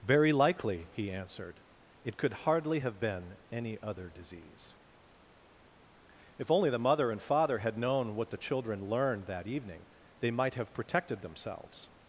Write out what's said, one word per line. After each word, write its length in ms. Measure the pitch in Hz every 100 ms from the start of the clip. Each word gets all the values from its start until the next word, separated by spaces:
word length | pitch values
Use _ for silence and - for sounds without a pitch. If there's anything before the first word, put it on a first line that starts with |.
"Very 320 | 95 143 156
likely," 540 | 143 151 180 110 90 85
he 180 | - 101
answered. 480 | 95 92 - 90 - - - - -
"It 140 | 120 -
could 300 | 139 110 -
hardly 320 | 165 151 156
have 240 | 131 101
been 360 | 110 95 87 98 -
any 300 | 117 117 107
other 260 | 107 92 90
disease." 680 | 82 85 87 78 - - - - - - - - - - - - - - - - - - -
If 120 | 135
only 200 | 175 170
the 100 | 120
mother 320 | 127 151 123
and 100 | 104
father 380 | - 143 160 117
had 180 | 113 110
known 380 | 123 135 117
what 140 | 107 113
the 80 | -
children 500 | - 131 117 101 98
learned 380 | 120 135 107
that 220 | 90 90 92
evening, 400 | 139 110 80 - - - -
they 100 | 120
might 240 | 117 131
have 180 | 127 113
protected 480 | - 113 175 - 107
themselves. 680 | 90 80 110 - - - - -